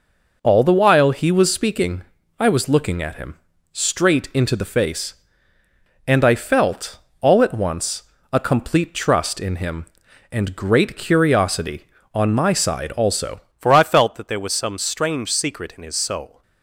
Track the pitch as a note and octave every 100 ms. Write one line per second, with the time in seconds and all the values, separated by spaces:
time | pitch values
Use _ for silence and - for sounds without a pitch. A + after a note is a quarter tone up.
0 | _ _ _ _ A#2+ G#2 C#3+ F#3 G#3 D#3+
1 | C#3 C3 D#3 F3+ F#3 - A3 - B2 F2+
2 | - _ _ _ A#3 C#3 - D3 - F2
3 | D#2 - C2 - _ _ _ - - -
4 | F3+ D3 - C3+ B2 G#2+ G2 - E2+ D#2+
5 | - _ _ _ _ _ _ _ _ _
6 | - C3+ B2 A#2 - C4+ G#2+ - - -
7 | _ _ C3+ G3 B3+ A2 F#2 E2 - -
8 | _ _ _ C3 - B2 - E3 E3+ -
9 | - G#2 - - F#2+ F2 F2+ E2 D#2 _
10 | _ _ _ A#2 G2 F#2 G2 A#2+ G3+ -
11 | - E3 D#3+ A#2 F#2 - D#2 D2 _ _
12 | _ G#2+ G#2+ A2+ F3+ F3+ - C#2+ D2+ -
13 | G#2+ - - - _ _ A#2+ C#3+ D#3+ D3+
14 | A2+ - G#2+ G#2+ G2 - A2+ G2 - -
15 | D#3 D3+ A2 - D3+ - E2+ - D#2+ -
16 | - F#2 C2 _ _ _